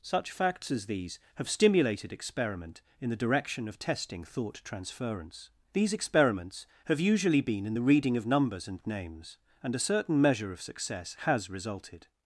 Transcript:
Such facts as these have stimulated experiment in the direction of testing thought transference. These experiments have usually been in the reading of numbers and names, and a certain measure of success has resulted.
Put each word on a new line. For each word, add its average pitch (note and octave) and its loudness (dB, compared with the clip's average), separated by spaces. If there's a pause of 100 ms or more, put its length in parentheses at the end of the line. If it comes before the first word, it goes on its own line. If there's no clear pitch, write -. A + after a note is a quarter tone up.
Such - -4
facts F3+ -2
as G#2 -2
these F#2 -6 (160)
have - -6
stimulated D#3+ 4
experiment F#2 -6 (180)
in B2 -4
the A2 -4
direction B2+ 0
of G#2+ -10
testing - -6
thought G#2+ -8
transference. G2 -8 (220)
These G3+ 0
experiments A2+ 2 (200)
have D#3 2
usually F3+ 4
been G#2 -2
in A2 -2
the A#2 0
reading C3+ 4
of A2 -2
numbers A#2+ 2
and F#2 -8
names, E2+ -8 (240)
and B2 -2
a B2 -2
certain F3 2
measure A2 4
of F2 -12
success - -10
has A2+ 0
resulted. F#2+ -10 (160)